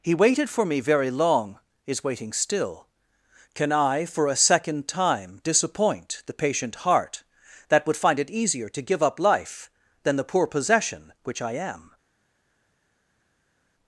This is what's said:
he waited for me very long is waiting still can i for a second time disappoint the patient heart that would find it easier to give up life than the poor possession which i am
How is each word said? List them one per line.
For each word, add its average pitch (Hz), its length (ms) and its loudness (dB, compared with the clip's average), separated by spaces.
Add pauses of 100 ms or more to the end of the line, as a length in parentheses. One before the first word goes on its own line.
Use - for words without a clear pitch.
he 170 140 0
waited 247 340 4
for 226 160 -2
me 147 140 -2
very 135 320 2
long 127 480 0 (260)
is 135 180 -6
waiting 113 300 -6
still 110 540 -4 (640)
can 147 180 -2
i 147 360 2
for 156 200 0
a 139 140 0
second 160 460 2
time 110 560 -2
disappoint 160 840 -2
the 127 80 -10
patient 131 420 -4 (140)
heart 135 320 2 (480)
that 151 160 4
would 156 120 0
find 160 200 4
it 143 140 -4
easier 180 380 -4
to - 120 -8
give 156 220 0
up 143 160 0
life 175 500 0 (320)
than 143 140 0
the 135 160 -4
poor 180 160 2
possession 135 760 -2
which - 180 -10
i 117 120 -6
am 123 400 -10 (2000)